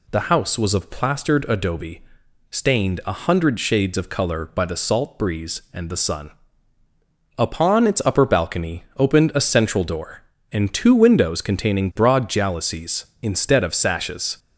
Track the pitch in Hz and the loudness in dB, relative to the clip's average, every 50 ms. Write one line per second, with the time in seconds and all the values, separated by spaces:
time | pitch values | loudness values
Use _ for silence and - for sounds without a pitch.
0 | _ _ - 104 - - 175 151 113 - - - 110 98 101 95 - - - - | _ _ -4 -4 0 2 0 0 0 -2 -2 -2 0 0 0 -2 -4 -6 -6 -4
1 | - 131 143 139 - - 151 139 139 - 113 95 95 90 82 78 85 82 85 - | -4 -2 -2 -4 0 0 0 0 0 -2 -4 -2 -2 -4 -4 -6 -8 -12 -14 -16
2 | - - - _ _ _ _ _ _ _ - - - 139 131 113 98 95 92 - | -20 -20 -20 _ _ _ _ _ _ _ -12 -4 0 0 0 2 0 -2 -2 -4
3 | - - - - - - 180 190 170 151 120 95 - - 117 107 98 95 90 - | -6 -8 -8 -4 0 2 2 4 4 2 0 0 -2 0 2 2 2 0 -2 -4
4 | 90 - - - 95 85 82 80 78 - _ 92 92 85 87 - - - 110 117 | -6 -4 -4 -4 -2 -2 -2 -6 -6 -6 _ -4 -4 -2 -4 -8 -2 -2 0 0
5 | 143 143 _ - 110 95 82 80 80 82 - - - _ - 90 87 82 92 - | -2 -4 _ -4 -4 -4 -4 -6 -8 -10 -12 -12 -14 _ -12 -10 -8 -8 -6 -6
6 | - - 85 76 73 73 - _ _ _ _ _ _ _ _ _ _ _ _ _ | -4 -4 -4 -6 -8 -16 -20 _ _ _ _ _ _ _ _ _ _ _ _ _
7 | _ _ _ _ _ _ _ - 120 - - - 160 180 202 226 240 220 196 - | _ _ _ _ _ _ _ -2 -2 -2 0 0 2 4 4 4 4 2 2 2
8 | - - - - 135 - 104 87 82 - - 90 82 82 85 87 - _ _ - | 0 2 4 4 4 4 4 0 0 -2 -4 -6 -6 -6 -8 -10 -14 _ _ -2
9 | 135 135 - 151 156 156 - 143 - - - 123 113 104 - 104 90 85 87 78 | 0 4 4 4 4 4 2 -2 -2 2 2 2 2 2 0 -2 -2 -2 -4 -8
10 | 78 - - - _ _ _ _ _ _ - 107 104 101 - - - 233 254 226 | -8 -12 -16 -20 _ _ _ _ _ _ -2 -2 -2 -2 -2 2 4 6 6 8
11 | 220 247 233 - 95 82 85 - - - 101 - - 107 101 98 98 92 - - | 8 6 8 6 4 2 0 -4 -2 -2 -4 0 0 0 0 2 0 -2 0 2
12 | 110 123 131 131 120 95 - 104 101 98 90 82 - - - 82 82 85 - - | 4 4 4 2 0 0 -2 -2 0 0 -2 -4 -6 -6 -8 -8 -8 -8 -10 -10
13 | - _ _ _ - 107 95 - - - 139 131 101 82 - - - 101 90 82 | -10 _ _ _ -6 -4 -4 -4 0 2 2 2 2 0 -2 -2 0 0 0 -2
14 | - - - - - - - - _ _ _ | -6 -8 -8 -8 -8 -8 -8 -10 _ _ _